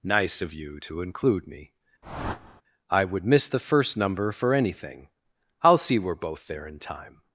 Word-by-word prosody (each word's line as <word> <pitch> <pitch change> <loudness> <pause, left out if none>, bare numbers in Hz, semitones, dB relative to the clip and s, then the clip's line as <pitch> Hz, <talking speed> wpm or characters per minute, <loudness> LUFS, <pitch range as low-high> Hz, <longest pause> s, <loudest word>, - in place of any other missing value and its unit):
"Nice 100 0 +2
of 80 - -6
you 75 -1 -13
to 80 +3 -10
include 90 0 -1
me. - - -18 1.2
I 95 0 +4
would 95 0 -5
miss 140 +4 +5
the 130 - -2
first 145 -3 +2
number 100 0 -1
for 125 +4 0
anything. 125 -9 -3 0.5
I'll 170 +1 +9
see 125 -5 +1
we're 95 -3 -4
both - - -9
there 75 0 -10
in 75 -1 -15
time." - - -12
100 Hz, 170 wpm, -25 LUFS, 90-125 Hz, 1.2 s, I'll